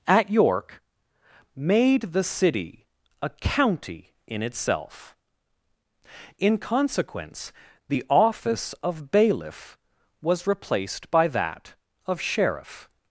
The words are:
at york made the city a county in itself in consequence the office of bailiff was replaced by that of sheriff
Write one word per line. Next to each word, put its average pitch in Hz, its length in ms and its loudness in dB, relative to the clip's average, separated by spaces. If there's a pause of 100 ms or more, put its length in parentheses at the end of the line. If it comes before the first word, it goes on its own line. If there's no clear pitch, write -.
at 202 220 4
york 143 520 0 (720)
made 214 580 2
the 185 100 0
city 110 640 -2 (340)
a - 80 -4
county - 840 -2 (140)
in 110 140 -4
itself - 760 -4 (1200)
in 214 200 2
consequence 202 920 -4 (360)
the 135 220 -2
office 175 640 2 (100)
of 160 280 -6
bailiff 156 680 0 (440)
was 170 260 0
replaced 117 640 -4
by 165 160 4
that 98 480 -4 (300)
of 185 160 -4
sheriff - 680 -4 (200)